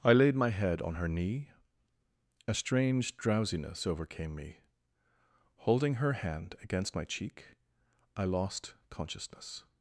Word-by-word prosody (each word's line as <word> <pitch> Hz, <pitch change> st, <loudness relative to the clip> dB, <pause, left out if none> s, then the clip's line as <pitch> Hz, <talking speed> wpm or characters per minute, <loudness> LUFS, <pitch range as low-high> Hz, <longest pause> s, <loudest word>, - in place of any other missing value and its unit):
I 120 Hz, -, +10 dB
laid 135 Hz, +3 st, +9 dB
my 125 Hz, -2 st, +4 dB
head 95 Hz, -6 st, 0 dB
on 80 Hz, 0 st, -4 dB
her 85 Hz, +1 st, -2 dB
knee. 100 Hz, -, -2 dB, 1.0 s
A -, -, +1 dB
strange 130 Hz, -1 st, +2 dB
drowsiness 105 Hz, -9 st, 0 dB
overcame 80 Hz, -1 st, -4 dB
me. 75 Hz, 0 st, -12 dB, 1.0 s
Holding 135 Hz, +5 st, +3 dB
her 140 Hz, +3 st, +2 dB
hand 80 Hz, -7 st, -5 dB
against 95 Hz, -1 st, -2 dB
my -, -, -2 dB
cheek, -, -, -7 dB, 0.6 s
I 100 Hz, -, -1 dB
lost 95 Hz, +1 st, -2 dB, 0.2 s
consciousness. -, -, -8 dB
100 Hz, 130 wpm, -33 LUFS, 85-125 Hz, 1.0 s, I